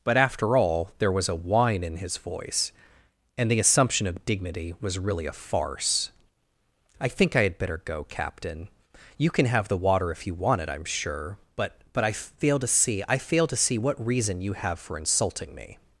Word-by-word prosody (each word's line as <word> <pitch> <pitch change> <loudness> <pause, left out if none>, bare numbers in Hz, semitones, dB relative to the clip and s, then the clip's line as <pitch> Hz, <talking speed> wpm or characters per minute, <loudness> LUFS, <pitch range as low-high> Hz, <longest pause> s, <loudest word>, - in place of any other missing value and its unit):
But 120 +1 +2
after 130 -1 +3
all 85 -3 +1
there 105 -3 +3
was 95 -1 0
a - - -1
whine 100 +3 +2
in 80 -1 -7
his 90 0 -5
voice, - - -2 0.7
and 120 -2 +1
the 115 - +4
assumption 110 -1 +6
of 90 +1 -8
dignity 90 -5 -4
was 95 -3 -3
really 95 -4 -3
a - - -7
farce. - - 0 0.9
"I 130 - 0
think 150 +8 +2
I - - +7
had 95 -4 -1
better 80 - -4
go, 80 -3 -8
Captain. 85 +6 -8 0.5
You 155 +3 +2
can 165 - +3
have 115 -5 +1
the 100 - -1
water 95 -1 +2
if 80 - -8
you 95 - -5
want 85 - +1
it, - - -7
I'm - - -7
sure. - - -4 0.2
But - - -5
but - - 0
I 110 0 +2
fail 145 - 0
to 125 -3 -4
see 115 -4 +5
I 130 - +2
fail 165 +6 +2
to 135 - -5
see 125 0 +4
what 130 +1 -2
reason 110 -6 -1
you 100 +1 -4
have - - -4
for - - -9
insulting 80 - 0
me." - - -16
100 Hz, 205 wpm, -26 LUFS, 90-125 Hz, 0.9 s, I